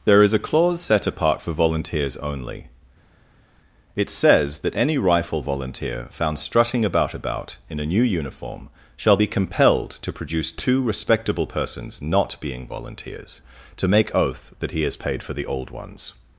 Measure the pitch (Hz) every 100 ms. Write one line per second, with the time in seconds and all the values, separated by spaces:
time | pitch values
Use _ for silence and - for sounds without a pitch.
0 | - 101 104 104 - 156 175 170 - 107
1 | 98 - 80 - - 80 82 80 76 78
2 | 69 - 73 71 58 52 - - _ _
3 | _ _ _ _ _ _ _ _ _ -
4 | 101 - 156 98 71 - 85 - 135 151
5 | 95 87 85 78 65 69 65 - 67 58
6 | 57 - 80 76 - 117 117 123 104 85
7 | 73 69 60 55 - - - 76 76 95
8 | 123 87 69 - 60 50 52 _ _ -
9 | 110 101 107 101 92 - 135 69 53 -
10 | - - 76 80 78 - - 131 123 -
11 | - 110 - 85 78 78 67 - 57 -
12 | 76 95 90 - 73 64 60 57 57 55
13 | - 50 - - - - - - 92 104
14 | 107 92 73 64 - - 73 78 76 -
15 | - 65 - 71 - 65 64 58 50 -
16 | - - _